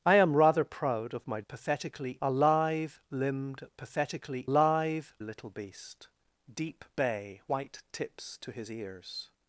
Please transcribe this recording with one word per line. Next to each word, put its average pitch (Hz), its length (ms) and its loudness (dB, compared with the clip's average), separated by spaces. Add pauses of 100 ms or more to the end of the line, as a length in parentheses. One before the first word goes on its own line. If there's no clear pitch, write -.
I 185 120 6
am 180 200 6
rather 156 280 8
proud 117 500 -4
of - 140 -8
my 110 200 -4
pathetically, 139 760 -6
a 139 80 0
lithe 156 600 2 (180)
limbed 135 540 -4 (120)
pathetically 143 720 -6
lithe 156 640 2 (120)
little 107 300 -10
beast, - 600 -14 (440)
deep 160 320 -6 (100)
bay 104 520 -2
white - 420 -4
tips - 520 -10
to 120 100 -12
his 110 180 -10
ears. 95 600 -12 (180)